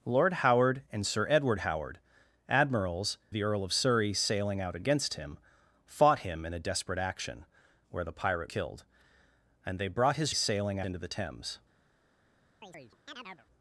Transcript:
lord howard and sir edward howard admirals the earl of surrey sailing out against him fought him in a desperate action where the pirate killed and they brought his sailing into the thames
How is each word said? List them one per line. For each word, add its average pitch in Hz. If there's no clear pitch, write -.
lord 147
howard 127
and 101
sir 104
edward 135
howard 78
admirals 104
the 107
earl 104
of 92
surrey 110
sailing 101
out 87
against 135
him 73
fought 147
him 80
in 85
a 87
desperate 90
action 92
where 87
the 82
pirate 87
killed 80
and 95
they 98
brought 120
his 151
sailing 101
into 92
the 87
thames 69